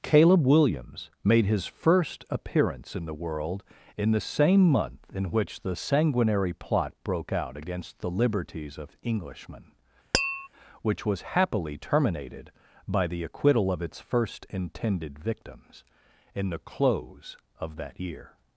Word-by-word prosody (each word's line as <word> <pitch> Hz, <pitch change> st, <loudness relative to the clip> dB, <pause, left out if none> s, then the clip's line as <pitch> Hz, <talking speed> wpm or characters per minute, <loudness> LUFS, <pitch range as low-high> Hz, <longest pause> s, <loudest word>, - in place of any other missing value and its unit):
"Caleb 160 Hz, 0 st, +7 dB
Williams" 135 Hz, -, +3 dB
made 115 Hz, +1 st, +6 dB
his 105 Hz, -2 st, +1 dB
first 170 Hz, -1 st, +2 dB
appearance -, -, -1 dB
in -, -, -4 dB
the 80 Hz, -, -6 dB
world 80 Hz, +3 st, -5 dB, 0.3 s
in 105 Hz, +1 st, +2 dB
the 110 Hz, -, +2 dB
same 185 Hz, +7 st, +5 dB
month 165 Hz, -8 st, +2 dB
in 95 Hz, -1 st, -3 dB
which 105 Hz, +3 st, -1 dB
the 95 Hz, -1 st, -4 dB
sanguinary 120 Hz, -, +2 dB
plot -, -, -1 dB
broke -, -, -3 dB
out 65 Hz, -, -3 dB
against 90 Hz, +4 st, -8 dB
the -, -, -4 dB
liberties 90 Hz, -8 st, -2 dB
of 75 Hz, +1 st, -12 dB
Englishmen, 115 Hz, -3 st, -7 dB, 1.1 s
which 105 Hz, -1 st, -1 dB
was 105 Hz, -, -1 dB
happily 95 Hz, -, +1 dB
terminated 120 Hz, -, -1 dB, 0.4 s
by 90 Hz, -, +2 dB
the 85 Hz, 0 st, -5 dB
acquittal 115 Hz, -, +3 dB
of 90 Hz, -, -2 dB
its 85 Hz, -3 st, -7 dB
first 120 Hz, -3 st, -2 dB
intended 90 Hz, -5 st, -4 dB
victims 115 Hz, +7 st, -8 dB, 0.5 s
in 100 Hz, -1 st, -2 dB
the 85 Hz, -, -4 dB
close -, -, -2 dB, 0.2 s
of 80 Hz, -1 st, -7 dB
that 85 Hz, -, -9 dB
year. 90 Hz, -4 st, -9 dB
100 Hz, 140 wpm, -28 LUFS, 85-120 Hz, 1.1 s, Caleb